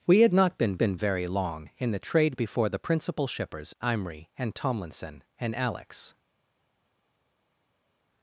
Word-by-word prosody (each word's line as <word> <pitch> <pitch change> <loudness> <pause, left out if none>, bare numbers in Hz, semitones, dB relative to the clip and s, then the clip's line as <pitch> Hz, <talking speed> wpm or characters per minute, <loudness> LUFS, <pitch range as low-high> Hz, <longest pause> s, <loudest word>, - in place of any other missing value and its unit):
We 185 +5 +9
had 230 -5 +8
not 185 -1 +5
been 105 -5 +2
been 100 -1 +2
very 95 -1 0
long 85 -5 -3
in 125 -2 0
the 100 - -1
trade 155 - +3
before 115 -2 +1
the - - -4
principal 160 -3 0
shippers, 75 - -5
Imrie 95 -10 -2
and 120 -5 -3
Tomlinson 110 - -4 0.2
and 115 -2 -2
Alex. 125 -2 -3
115 Hz, 140 wpm, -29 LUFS, 95-135 Hz, 0.2 s, We